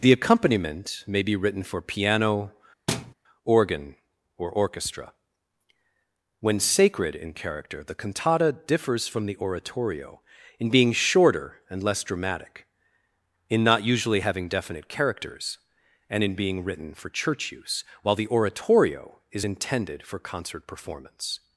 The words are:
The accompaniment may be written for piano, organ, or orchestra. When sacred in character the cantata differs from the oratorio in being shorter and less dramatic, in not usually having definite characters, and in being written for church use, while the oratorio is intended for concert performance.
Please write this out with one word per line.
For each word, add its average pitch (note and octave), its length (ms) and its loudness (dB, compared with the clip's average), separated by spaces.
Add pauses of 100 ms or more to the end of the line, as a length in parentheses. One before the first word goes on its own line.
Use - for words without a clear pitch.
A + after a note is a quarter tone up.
The B2+ 120 10
accompaniment G#2 920 2
may G2+ 160 0
be G#2 140 0
written G2 260 0
for F#2 180 -6
piano, G#2 720 0 (920)
organ, F2 500 2 (400)
or F2 140 -6
orchestra. - 640 -4 (1300)
When G#2+ 200 2
sacred G2 560 2
in D#2+ 160 -12
character D2+ 500 -10
the - 120 -12
cantata D#3+ 580 0
differs C3 560 -2
from A2 160 -4
the G2+ 140 -8
oratorio F#2 840 -6 (400)
in A2+ 80 -2
being A#2+ 240 6
shorter G#2+ 760 2
and F#2+ 120 -6
less G2+ 220 -2
dramatic, F#2 640 -6 (800)
in A2+ 160 2
not A2+ 180 6
usually A2 380 2
having F#2 300 -2
definite F2 400 -6
characters, - 720 -4 (520)
and G#2 140 0
in G2 100 0
being F#2+ 300 -4
written D#2+ 320 -8
for - 140 -12
church - 420 -4
use, - 320 -10 (180)
while G#2 140 2
the A2 120 -2
oratorio A2 920 2 (100)
is G#2 160 -4
intended G2 580 -4
for - 160 -12
concert E2 480 -10
performance. - 760 -12 (140)